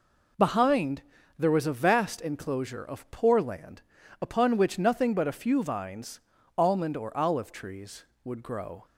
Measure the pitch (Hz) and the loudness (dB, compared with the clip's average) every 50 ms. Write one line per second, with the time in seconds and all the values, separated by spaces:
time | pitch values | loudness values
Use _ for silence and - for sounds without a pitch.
0 | _ _ _ _ _ _ _ - 208 160 - 220 247 269 294 247 160 135 139 135 | _ _ _ _ _ _ _ 2 2 2 4 4 4 4 4 2 2 -2 -4 -6
1 | _ _ _ _ _ _ _ - 147 160 156 156 139 156 139 117 139 175 220 240 | _ _ _ _ _ _ _ 0 2 4 4 4 2 0 -2 2 4 4 4 4
2 | 208 - - - - 160 147 143 - 151 135 131 131 120 123 107 101 - 135 - | 2 -2 -6 -8 -6 -6 -6 -6 -4 -4 -4 -4 -4 -6 -8 -12 -10 -10 -12 -12
3 | - _ - - - 226 240 226 156 123 98 82 - - - - _ _ _ _ | -12 _ -6 2 4 4 4 4 2 -2 -6 -10 -12 -16 -20 -20 _ _ _ _
4 | - - - _ - - - 226 240 247 240 202 196 180 - - 180 226 240 - | -20 -20 -10 _ -10 -4 0 2 2 4 4 4 2 2 2 2 2 2 2 2
5 | 262 240 220 190 156 147 139 - - 233 269 277 208 147 120 101 95 95 95 107 | 0 0 2 0 0 -2 -4 -4 -2 0 0 0 0 -2 -4 -4 -6 -8 -10 -12
6 | 123 - - - _ _ _ _ _ _ _ - 165 180 196 190 170 156 147 131 | -14 -14 -16 -20 _ _ _ _ _ _ _ 2 2 2 2 0 -2 -2 -4 -6
7 | 110 107 - 139 156 170 170 131 101 - - - - 98 95 98 101 101 - - | -8 -6 -4 -2 0 0 0 -2 -4 -8 -12 -14 -12 -12 -12 -12 -14 -16 -18 -20
8 | - _ _ _ _ 123 123 117 117 - 123 104 92 - 87 92 - _ _ | -20 _ _ _ _ -10 -10 -10 -8 -8 -8 -8 -6 -8 -12 -14 -18 _ _